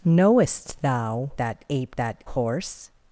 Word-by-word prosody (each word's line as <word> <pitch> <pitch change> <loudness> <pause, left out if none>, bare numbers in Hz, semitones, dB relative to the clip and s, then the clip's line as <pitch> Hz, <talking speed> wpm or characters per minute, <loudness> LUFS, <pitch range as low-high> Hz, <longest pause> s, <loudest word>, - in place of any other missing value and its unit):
Knowest 190 +8 +5
thou 125 -2 -1
that 115 -3 -4
ape 135 -3 -3
that 115 -4 -4
hoarse? 125 +8 -3
130 Hz, 115 wpm, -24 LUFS, 115-165 Hz, -, Knowest